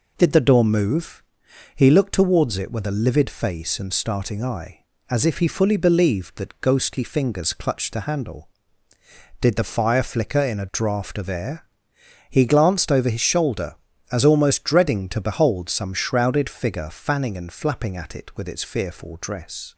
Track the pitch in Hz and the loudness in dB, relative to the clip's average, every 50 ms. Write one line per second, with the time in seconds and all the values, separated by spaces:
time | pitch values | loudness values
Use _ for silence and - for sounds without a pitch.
0 | _ _ _ - 180 147 143 160 120 135 131 120 117 110 107 107 101 101 131 170 | _ _ _ 2 2 4 4 4 6 6 6 6 6 4 2 2 0 0 -2 -2
1 | - - - - _ _ _ _ _ _ - - - _ _ - 139 131 147 185 | -4 -8 -18 -20 _ _ _ _ _ _ -20 -20 -20 _ _ 4 6 8 8 6
2 | - - - - 196 180 185 170 151 120 98 95 92 - 113 113 101 104 98 104 | 4 4 2 2 2 4 4 4 2 2 -2 -6 -6 -6 -6 -6 -4 -2 -2 0
3 | 113 127 123 147 139 - - - - 104 87 80 80 - - - - 92 - - | 0 2 2 2 0 0 -2 -4 -4 -4 -4 -4 -6 -8 -8 -6 -6 -6 -6 -4
4 | - 113 104 98 92 - 107 101 120 127 113 87 80 80 - _ _ _ _ _ | -4 -4 -4 -4 -6 -6 -6 -6 -6 -6 -6 -8 -10 -12 -16 _ _ _ _ _
5 | _ _ 127 113 - - - - 175 156 - - 190 208 214 190 160 175 170 170 | _ _ -2 0 0 0 0 0 -2 -2 2 0 0 2 2 2 2 2 4 4
6 | 180 156 110 95 90 - _ - 98 - - _ - 131 139 135 - - - - | 4 2 2 0 -4 -8 _ -10 -10 -10 -10 _ 0 2 2 2 0 -4 -4 -6
7 | 117 - - 151 139 123 107 - 85 - - _ - 135 - - - - - 110 | -6 -4 -2 -2 -2 -2 -4 -4 -6 -6 -8 _ -6 -6 -4 -4 -8 -6 -6 -6
8 | 98 - 151 147 120 90 76 71 - _ _ _ _ _ _ _ _ _ _ _ | -4 -4 -6 -6 -6 -8 -12 -16 -18 _ _ _ _ _ _ _ _ _ _ _
9 | _ _ - - - _ - - - 123 104 - 113 - - - 107 113 120 131 | _ _ -20 -20 -20 _ -8 0 0 2 2 0 -4 -4 -2 -2 0 2 2 0
10 | 127 - - 117 107 - - 147 143 131 110 101 101 95 - - 117 107 104 101 | 0 -2 -4 -4 -4 0 0 -2 0 0 -2 -4 -6 -6 -4 -2 -2 -2 -2 -4
11 | 98 - - 107 95 98 92 85 92 120 156 170 _ _ _ _ _ _ _ _ | -6 -6 -8 -8 -6 -6 -6 -6 -6 -8 -10 -12 _ _ _ _ _ _ _ _
12 | _ _ _ _ _ _ - 135 131 117 147 147 156 175 202 185 - - 147 131 | _ _ _ _ _ _ 2 2 4 6 6 6 6 4 4 0 0 0 0 2
13 | 123 123 110 117 - - - 175 165 143 107 - 85 78 - _ _ _ _ _ | 2 0 -2 -2 -2 0 0 0 0 0 -2 -4 -8 -8 -10 _ _ _ _ _
14 | _ _ - 120 113 147 156 151 147 143 131 - _ - 139 175 185 147 120 98 | _ _ -2 4 4 4 6 6 4 2 2 0 _ 2 4 4 4 4 0 -2
15 | 95 90 - 107 92 107 98 - 160 135 101 90 90 - - - 104 95 92 - | -4 -4 -6 -4 -4 -4 0 2 2 2 2 -2 -6 -8 -6 -6 -6 -6 -6 -6
16 | - - - 123 120 127 127 147 135 - - - - 117 - 92 78 78 - - | -6 -2 0 2 2 2 0 0 -2 -2 -6 -4 -4 -4 -4 -4 -8 -8 -12 -8
17 | - - 147 143 135 117 98 90 87 85 - - - 151 139 - - 104 92 90 | -4 -4 -2 -2 -2 -4 -6 -6 -10 -10 -12 -4 -4 -4 -4 -4 -6 -6 -6 -8
18 | 82 - - - - - - - 95 87 65 - - - - 123 98 87 - - | -10 -10 -12 -14 -14 -12 -12 -10 -8 -8 -8 -10 -12 -6 -4 -4 -4 -4 -8 -12
19 | - 85 85 82 - - 104 92 - - - - - - _ | -14 -14 -14 -12 -10 -10 -10 -10 -10 -14 -16 -16 -16 -16 _